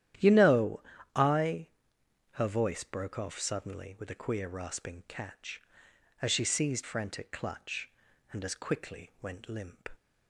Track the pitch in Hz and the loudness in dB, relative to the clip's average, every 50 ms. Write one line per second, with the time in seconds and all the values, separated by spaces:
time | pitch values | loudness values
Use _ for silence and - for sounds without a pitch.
0 | _ _ - - - 196 208 214 202 165 131 117 110 104 - - - - - - | _ _ -6 4 6 8 10 10 10 10 10 8 4 0 -2 -8 -14 -20 -20 -20
1 | - _ _ - 139 143 147 156 156 165 165 165 165 _ _ _ _ _ _ _ | -20 _ _ 4 4 4 4 2 2 0 -2 -6 -10 _ _ _ _ _ _ _
2 | _ _ _ _ _ _ _ - 117 104 101 113 113 101 76 - - _ - 92 | _ _ _ _ _ _ _ -2 -2 0 2 2 2 2 0 -4 -8 _ -6 -6
3 | 95 95 - - 104 87 - - - - 107 98 - 101 95 92 92 92 95 101 | -6 -6 -6 -8 -8 -8 -8 -6 -6 -4 -4 -4 -6 -8 -10 -10 -12 -14 -12 -12
4 | 104 95 98 - - - 117 101 95 87 90 92 90 87 - - - - 87 87 | -12 -12 -10 -8 -4 -2 -2 -2 -2 -4 -6 -8 -8 -8 -8 -8 -10 -10 -12 -12
5 | - - - - 110 95 - _ - - - - - _ _ - - - _ _ | -16 -14 -10 -10 -10 -10 -12 _ -14 -14 -14 -14 -16 _ _ -20 -20 -20 _ _
6 | _ _ _ _ - 117 - - 120 - - - 156 147 131 117 - - - 117 | _ _ _ _ -2 0 0 0 0 -2 0 0 0 0 -2 -4 -6 -6 -6 -6
7 | 104 98 - - - _ - - - 101 78 - _ - - - - _ _ _ | -6 -4 -8 -12 -10 _ -10 -6 -6 -6 -6 -8 _ -10 -8 -8 -10 _ _ _
8 | _ _ _ _ _ _ - 104 92 95 - - - - 151 - - - - - | _ _ _ _ _ _ -8 -6 -6 -6 -8 -8 -4 -4 -4 -4 -4 -14 -14 -16
9 | 87 - _ _ - 98 92 90 - - 110 107 98 90 - _ _ - - _ | -16 -20 _ _ -10 -10 -10 -10 -12 -10 -10 -10 -10 -12 -16 _ _ -16 -16 _
10 | _ _ _ _ _ | _ _ _ _ _